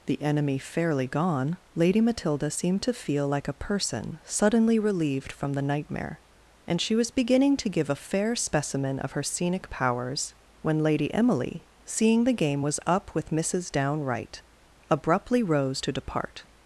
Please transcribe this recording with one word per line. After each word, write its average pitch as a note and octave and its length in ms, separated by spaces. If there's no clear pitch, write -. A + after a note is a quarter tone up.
The C#3+ 140
enemy D3 360
fairly D3 500
gone, D3 500
Lady F#3 260
Matilda D#3 480
seemed F3+ 340
to B3 100
feel C#3+ 340
like C#3+ 200
a C#3+ 60
person - 720
suddenly A3+ 560
relieved E3 520
from C#3+ 220
the C#3 80
nightmare; C#3+ 640
and E3+ 160
she - 140
was A#3 160
beginning C4 460
to - 120
give E3+ 180
a C#3+ 80
fair G#3 400
specimen C#3 640
of C3+ 140
her D3 100
scenic F3+ 480
powers B2+ 640
when D#3 180
Lady D3+ 320
Emily, G3+ 540
seeing A3+ 380
the B3+ 100
game C#3+ 300
was D3 260
up F3+ 260
with - 200
Missus E3+ 360
Downe C#3+ 300
Wright, A#2+ 420
abruptly F#3 540
rose C#3 380
to - 120
depart. - 540